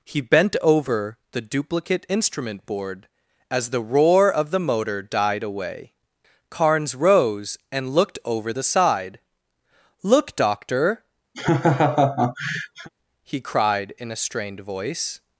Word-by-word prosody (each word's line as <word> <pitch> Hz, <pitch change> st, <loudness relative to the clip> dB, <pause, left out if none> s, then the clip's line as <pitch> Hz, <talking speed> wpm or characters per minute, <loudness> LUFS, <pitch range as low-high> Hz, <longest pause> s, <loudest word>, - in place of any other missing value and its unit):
He 150 Hz, -, -4 dB
bent 155 Hz, -, +4 dB
over 125 Hz, -9 st, +2 dB
the 120 Hz, -, -4 dB
duplicate 165 Hz, -, -3 dB
instrument 145 Hz, -, -2 dB
board 95 Hz, -2 st, -8 dB, 0.4 s
as 125 Hz, -2 st, -1 dB
the 125 Hz, -2 st, -2 dB
roar 165 Hz, -, +5 dB
of 150 Hz, 0 st, -1 dB
the 190 Hz, -, 0 dB
motor 110 Hz, -, -2 dB
died 105 Hz, +1 st, -1 dB
away. 100 Hz, -2 st, -8 dB, 0.6 s
Carnes 155 Hz, -4 st, +1 dB
rose 110 Hz, -, +3 dB
and 135 Hz, -1 st, -4 dB
looked 175 Hz, +8 st, +1 dB
over 115 Hz, -1 st, -3 dB
the 130 Hz, +4 st, -4 dB
side. 125 Hz, -, +2 dB, 0.8 s
"Look, 265 Hz, +9 st, +3 dB
Doctor!" 125 Hz, -, 0 dB, 2.2 s
he -, -, -7 dB
cried 100 Hz, -2 st, 0 dB
in 120 Hz, -1 st, -11 dB
a 110 Hz, -, -8 dB
strained 100 Hz, -2 st, -4 dB
voice. 95 Hz, -1 st, -5 dB
125 Hz, 115 wpm, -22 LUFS, 105-160 Hz, 2.2 s, roar